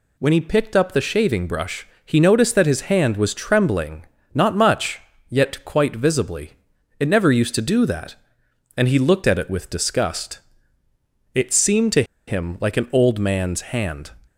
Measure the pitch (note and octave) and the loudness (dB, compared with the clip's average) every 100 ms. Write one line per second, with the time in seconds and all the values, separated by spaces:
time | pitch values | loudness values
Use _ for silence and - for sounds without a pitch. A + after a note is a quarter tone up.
0 | _ _ C#3+ E3 E3 G#3+ A3 G3 F#3 C#3 | _ _ 0 0 2 -2 0 0 0 -2
1 | - G3+ G#3 G#2 F2 E2 D#2+ - - _ | -2 -2 0 0 -4 -6 -6 -10 -16 _
2 | - D#3 E3+ A3+ A#3 - D#3 B2+ - G3 | 0 4 4 4 4 2 2 0 0 0
3 | C3+ G2+ G#2 - - G#3+ F#3+ F#2 D2+ D#2+ | 2 0 -2 -2 0 2 2 -2 -4 -12
4 | - _ _ C3 G#3 F#3+ A3 B2 - - | -20 _ _ 0 0 4 2 2 -4 -10
5 | _ _ _ B2+ C3+ - - D3+ D3 A2+ | _ _ _ 0 0 -2 -4 -2 0 0
6 | C#3+ D#3 F2 D#2+ D2+ _ _ _ _ _ | -2 -2 -4 -8 -12 _ _ _ _ _
7 | G#2 G#3+ F3 A#2+ A#2 - A2+ A3+ G3+ D#2+ | 0 4 4 4 2 -2 -2 0 0 -2
8 | - - _ _ _ _ _ - B2 C3+ | -10 -20 _ _ _ _ _ -2 2 2
9 | C3+ F#3+ B2 F#2 - F#2 - E2+ - - | 2 2 2 0 -2 -6 -6 -6 -4 -2
10 | F#2+ - - - _ _ _ _ _ _ | -2 -6 -12 -18 _ _ _ _ _ _
11 | _ _ _ C3 A#2+ - - G#3 A3+ D#3 | _ _ _ -4 -2 -2 0 0 2 0
12 | A#2 _ - G2 E2+ E2+ G#2 A2 A#2+ C3 | 0 _ -8 -6 -6 -4 -2 -2 -2 2
13 | B2 G#2+ G2 F#2+ F2+ E2+ - B2 G2 D2 | 2 2 -2 0 -2 -6 -6 -6 -6 -8
14 | D2+ - _ | -16 -20 _